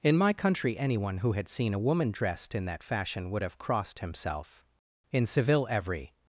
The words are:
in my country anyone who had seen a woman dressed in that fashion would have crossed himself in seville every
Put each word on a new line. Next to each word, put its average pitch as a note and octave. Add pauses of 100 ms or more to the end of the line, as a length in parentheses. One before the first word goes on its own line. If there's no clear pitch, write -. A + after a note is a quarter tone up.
in D#3
my G3+
country F3+
anyone G#2
who A2+
had G2
seen A2
a G2+
woman D#3
dressed G2+
in G2
that F2
fashion F#2+
would G2+
have F2+
crossed G#2+
himself D#2+ (460)
in A#2+
seville C#3
every F2+ (160)